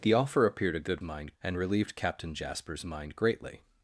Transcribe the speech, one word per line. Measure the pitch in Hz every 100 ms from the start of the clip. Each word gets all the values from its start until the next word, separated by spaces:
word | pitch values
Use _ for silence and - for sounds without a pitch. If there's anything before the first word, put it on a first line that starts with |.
The | 107
offer | 110 139 147
appeared | 110 - 95
a | 80
good | 76 87
mind, | 87 76 76 _
and | 92 90
relieved | 92 101 104
Captain | - 90 - 82
Jasper's | 76 71 - - 76
mind | 82 78 73
greatly. | - 113 110 - - _ _